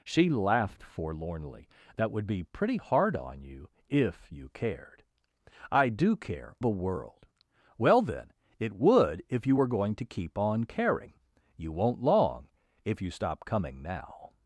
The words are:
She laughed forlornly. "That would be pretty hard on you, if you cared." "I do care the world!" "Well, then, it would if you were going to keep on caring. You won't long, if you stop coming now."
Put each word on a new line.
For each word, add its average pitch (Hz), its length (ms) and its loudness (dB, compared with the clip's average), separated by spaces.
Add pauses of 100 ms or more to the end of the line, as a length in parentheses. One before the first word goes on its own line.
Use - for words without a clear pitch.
She 175 260 4
laughed 107 540 2
forlornly. 80 840 -8 (280)
"That 110 160 0
would 104 140 -2
be 98 160 -2
pretty 214 360 -2
hard 170 380 2
on 67 280 -8
you, 67 260 -16 (180)
if 131 440 0
you 139 180 -14
cared." - 540 -8 (680)
"I 139 180 4
do 160 260 2
care 67 420 -10
the 110 180 0
world!" 87 520 -6 (500)
"Well, 202 240 6
then, 78 300 -6 (260)
it 110 160 -4
would 107 560 4
if 127 160 -2
you 135 100 4
were 135 140 4
going 107 300 -2
to 117 80 -8
keep - 340 -8
on 107 240 0
caring. - 520 -2 (420)
You 80 160 -6
won't 101 280 0
long, 120 460 2 (380)
if 107 160 -2
you 92 100 -4
stop 82 340 -6
coming 69 380 -4
now." - 480 -10 (140)